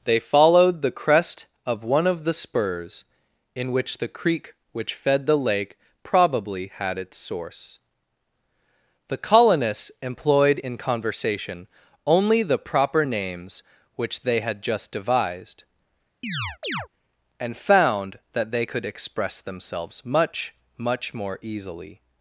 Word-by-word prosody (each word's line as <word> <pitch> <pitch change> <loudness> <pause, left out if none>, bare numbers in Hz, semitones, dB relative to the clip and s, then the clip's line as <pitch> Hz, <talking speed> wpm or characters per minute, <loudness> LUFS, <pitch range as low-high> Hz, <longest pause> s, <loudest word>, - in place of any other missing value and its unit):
They 115 - +3
followed 165 +6 +6
the - - 0
crest 155 +3 +3 0.2
of 115 -3 -3
one 145 +9 +2
of 175 -4 0
the 165 +1 0
spurs 90 - -3 0.5
in 125 0 -4
which 130 0 -1
the - - -3
creek 165 +5 -3 0.2
which 115 -1 -5
fed 135 0 +1
the 155 +1 +4
lake 100 -7 -1 0.3
probably 105 - +1
had 95 -1 -4
its 95 - -6
source. - - -6 1.3
The - - -4
colonists 195 - +5
employed 140 +2 +3
in 125 -2 -7
conversation 110 -7 -3 0.4
only 205 +8 +5
the - - 0
proper 150 +1 +1
names 95 -8 -5 0.3
which - - -2
they 120 -3 +1
had 110 -2 -5
just 110 0 -1
devised, 95 -5 -2 1.8
and 120 -1 -6
found 105 - +3
that 110 - -2
they 120 -1 0
could - - -5
express - - -1
themselves 90 -3 -6
much - - 0 0.2
much 120 +1 -3
more 100 -5 -7
easily. 105 - -10
120 Hz, 125 wpm, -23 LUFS, 100-150 Hz, 1.8 s, followed